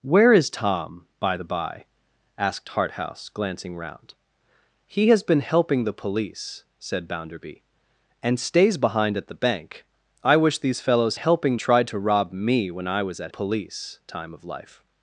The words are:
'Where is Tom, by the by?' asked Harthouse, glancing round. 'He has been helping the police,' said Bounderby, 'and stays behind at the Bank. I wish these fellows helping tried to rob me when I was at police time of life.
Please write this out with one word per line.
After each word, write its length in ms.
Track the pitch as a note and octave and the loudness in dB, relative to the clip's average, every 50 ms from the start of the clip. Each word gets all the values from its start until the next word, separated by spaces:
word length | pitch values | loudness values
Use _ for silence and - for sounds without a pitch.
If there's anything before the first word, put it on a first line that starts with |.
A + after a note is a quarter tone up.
| - | 0
'Where 300 | C3 D#3 G3 A3+ B3 A#3 | 4 4 6 8 8 8
is 160 | F#3 C3+ - | 6 4 2
Tom, 560 | - - A#2 G2+ F#2+ F2 D#2+ D#2+ E2+ E2+ - _ _ _ | -6 -2 0 0 0 0 -4 -8 -12 -18 -20 _ _ _
by 180 | - F#2+ F#2 | -2 -2 -2
the 80 | F2+ F2+ | -4 -4
by?' 400 | E2+ F2+ E2+ E2 D#2+ - - - _ _ _ _ _ _ _ _ _ _ - | -6 -4 -4 -4 -6 -8 -12 -18 _ _ _ _ _ _ _ _ _ _ -4
asked 320 | G2+ G2 F#2 - _ - | -4 -4 -4 -6 _ -6
Harthouse, 580 | - G#2+ F#2+ D#2+ - - F2 D#2 - - - - | -4 -2 -2 -2 -4 -8 -8 -8 -10 -14 -18 -14
glancing 480 | _ G#2+ G#2 F#2+ F2+ - - F2+ F2 | _ -6 -4 -4 -6 -8 -10 -12 -10
round. 380 | E2+ E2 E2 - - _ - - _ _ _ _ _ _ _ _ _ _ _ _ _ _ _ | -10 -10 -12 -14 -16 _ -20 -20 _ _ _ _ _ _ _ _ _ _ _ _ _ _ _
'He 200 | - G3+ G#3+ A3 | -2 2 6 6
has 120 | A#3 G3 | 6 4
been 180 | - - E3+ C#3+ | 4 2 2 2
helping 440 | B2 - D#3+ E3+ E3 - D3 B2+ A#2 | 2 2 2 2 2 2 0 0 0
the 80 | G#2+ | -2
police,' 720 | F#2+ - - G#2 G2 A2 G#2+ F2 - - - - - - _ _ _ _ | -4 -4 -6 -4 -2 -2 -4 -4 -8 -14 -14 -14 -14 -16 _ _ _ _
said 280 | - - G2 F2+ F2 | -10 -8 -8 -8 -6
Bounderby, 560 | E2+ F2 E2 D#2+ D#2+ E2 D#2 E2 D#2 - _ _ _ _ _ _ _ _ _ _ _ _ _ | -8 -8 -8 -8 -10 -14 -14 -14 -16 -16 _ _ _ _ _ _ _ _ _ _ _ _ _
'and 180 | - A#2+ B2 A#2+ | -2 -2 -2 -2
stays 380 | - - - E3+ F#3+ A3 G3 C#3+ | -4 2 4 4 4 4 4 0
behind 400 | B2 A2 G2+ A2 G#2+ G#2+ G2+ G2 | 0 0 2 2 0 2 0 -4
at 100 | - - | -6 -8
the 60 | F2+ | -6
Bank. 500 | - - B2+ A2 E2+ D#2 - - - _ _ _ _ _ _ _ _ - | -2 -2 -2 -2 -2 -8 -14 -20 -20 _ _ _ _ _ _ _ _ 2
I 140 | B2 D3 D#3+ | 4 4 4
wish 200 | D#3+ D#3 - - | 4 2 0 0
these 220 | - C3+ B2 - | -2 -2 -2 -2
fellows 380 | - - B2 A#2 A#2 A2+ - | 0 2 2 4 2 0 -2
helping 440 | - - D#3+ E3+ E3 - C#3 B2 A2+ | 0 2 2 2 2 2 -2 0 0
tried 280 | - - A#2+ B2 A#2+ - | 2 4 4 4 4 2
to 100 | - G2+ | -4 -2
rob 340 | G2 G#2 G#2 G#2 G2 F2 | 0 2 2 2 0 -2
me 380 | F#2 F#2+ G#2 A2+ B2+ B2 G2+ F2+ | -4 -4 0 2 2 2 0 -2
when 160 | E2+ F2+ F2+ F#2 | -6 -6 -6 -2
I 140 | F#2+ G2+ G2+ | -2 -2 -2
was 160 | F#2+ F2 - | -4 -6 -8
at 100 | E2+ | -10
police 720 | D#2+ - - G#2 G2 G#2+ A2 F2 - - - - - - _ _ | -12 -6 -6 -4 -2 -2 -4 -4 -8 -12 -14 -14 -14 -16 _ _
time 280 | - - F2 E2 D#2+ E2 | -12 -12 -10 -10 -10 -14
of 100 | - F2 | -14 -12
life. 380 | F2 D2 C#2 - - - _ _ _ _ _ | -12 -12 -12 -12 -18 -20 _ _ _ _ _